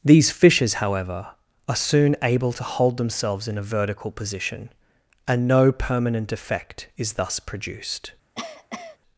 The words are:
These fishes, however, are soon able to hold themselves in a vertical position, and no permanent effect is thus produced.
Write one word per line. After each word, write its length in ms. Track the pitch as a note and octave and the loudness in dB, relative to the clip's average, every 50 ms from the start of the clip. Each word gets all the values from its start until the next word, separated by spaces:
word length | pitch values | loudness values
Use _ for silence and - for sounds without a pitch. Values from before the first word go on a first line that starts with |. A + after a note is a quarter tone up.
| - | 8
These 280 | D3 D3+ D#3+ D3 - | 8 8 8 8 4
fishes, 440 | - - - F3 - - C3 G#2+ - | 2 6 6 6 6 6 0 -2 -2
however, 520 | - A2 G2+ G2+ F#2+ F#2 F#2 F2+ F2+ F2+ - - _ _ _ _ _ _ | -2 -2 -2 -2 -4 -4 -6 -8 -10 -10 -14 -20 _ _ _ _ _ _
are 80 | - A#2 | -6 -4
soon 400 | - - - D3+ D3 D3 C#3+ D3 - - | -4 -2 2 4 4 4 4 2 2 0
able 280 | A#2+ B2 B2+ C3 B2 B2 | 0 0 2 0 -2 -4
to 100 | - A#2+ | -4 -10
hold 340 | - - - B2+ B2+ A#2+ | -8 0 2 2 2 2
themselves 500 | A#2+ A#2+ A#2 - - - G#2+ G2+ G2 G#2+ | 0 -4 -4 -4 -4 -4 -4 -4 -4 -6
in 100 | A2+ G#2 | -6 -6
a 40 | G#2 | -6
vertical 500 | G2+ G2+ A2 G#2 G#2 G2+ G2 - - G#2+ | -6 -4 -2 -2 -2 -2 -4 -8 -10 -12
position, 580 | - - G#2+ G#2 G2+ F#2 - - - G2+ G#2 A#2 _ _ _ _ _ _ _ _ _ _ _ - | -10 -8 -8 -8 -8 -6 -6 -8 -8 -10 -16 -18 _ _ _ _ _ _ _ _ _ _ _ -2
and 180 | B2+ A#2+ B2 | 0 0 2
no 260 | B2 C3 C3 C3 C3+ | 4 6 6 6 6
permanent 600 | C3 - - - B2+ B2 A#2+ A#2+ A#2 A2+ A2 G2+ | 4 2 -4 -2 0 0 0 0 -2 -2 -4 -6
effect 560 | A2+ - - - A2 F#2 - _ - - - _ _ | -8 -10 -4 -6 -6 -6 -6 _ -20 -20 -20 _ _
is 180 | - A#2+ A2 - | -8 -8 -6 -4
thus 240 | - F#2 - - - | -4 -4 -4 -6 -10
produced. 720 | _ - - G2 - - - - - - - - - - - _ _ _ _ - F5 D#5+ D5+ D5 _ _ - F5+ F5 E5 D5 _ _ _ _ | _ -10 -12 -10 -10 -12 -12 -12 -10 -10 -10 -10 -12 -18 -20 _ _ _ _ -14 -14 -14 -16 -20 _ _ -16 -14 -14 -18 -20 _ _ _ _